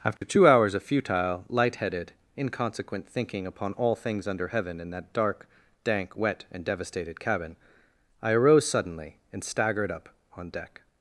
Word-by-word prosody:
After - - -3
two 195 -3 +8
hours 110 -6 +8
of 100 - -2
futile, 90 -7 -1
light 120 0 +2
headed, 85 -2 -5 0.2
inconsequent 115 -7 -5
thinking 105 -6 -5
upon 100 +2 -6
all 120 -1 +1
things 105 -3 -5
under 95 -3 -3
heaven 90 -5 -4
in 85 +1 -10
that 90 0 -11
dark, 105 -3 -1 0.4
dank, 100 -5 -2
wet - - -2
and - - -11
devastated 85 -1 -5
cabin, 85 -7 -3 0.6
I 110 0 0
arose 150 +6 +7
suddenly 85 - -3 0.2
and - - -9
staggered 105 -2 -1
up - - -10 0.3
on 90 -1 -12
deck. - - -11
100 Hz, 165 wpm, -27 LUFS, 90-115 Hz, 0.6 s, two